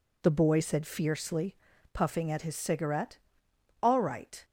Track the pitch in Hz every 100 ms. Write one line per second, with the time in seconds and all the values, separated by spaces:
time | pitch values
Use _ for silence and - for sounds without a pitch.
0 | _ _ 180 151 156 156 160 151 151 -
1 | 156 156 - 165 190 _ _ _ _ -
2 | 165 - 160 151 160 - - 156 151 147
3 | 202 - _ _ _ _ _ _ 226 262
4 | 170 120 - - -